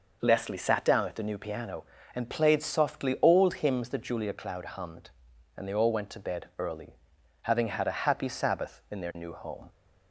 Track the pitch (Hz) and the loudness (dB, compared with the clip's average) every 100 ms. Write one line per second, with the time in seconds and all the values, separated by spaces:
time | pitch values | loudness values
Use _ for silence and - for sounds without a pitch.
0 | _ _ 120 113 - 95 - 104 - 127 | _ _ 4 4 2 -4 2 2 4 2
1 | 98 - 107 104 104 107 110 85 - - | 2 -4 -4 -4 -6 -6 -6 -10 -12 -20
2 | - 123 120 - 156 151 - - 147 - | -10 -8 -6 2 4 4 2 0 0 0
3 | 135 127 160 180 185 - 147 127 120 131 | -2 6 8 8 6 2 0 0 -2 -6
4 | - 117 104 98 101 90 90 - 87 82 | -2 -2 -2 -4 -6 -8 -8 -8 -10 -10
5 | - - - - _ - 98 104 117 110 | -18 -20 -20 -20 _ -10 -4 2 2 0
6 | 101 107 95 87 - - 90 80 76 - | -4 -8 -6 -6 -8 -6 -4 -4 -10 -18
7 | _ _ _ _ - 117 113 - 95 - | _ _ _ _ 0 0 0 -2 -2 0
8 | - 139 131 - 131 95 - - _ 101 | 0 0 -2 -2 -2 -2 -4 -10 _ -6
9 | 87 85 85 82 82 - - _ _ _ | -6 -6 -10 -10 -10 -10 -14 _ _ _
10 | _ | _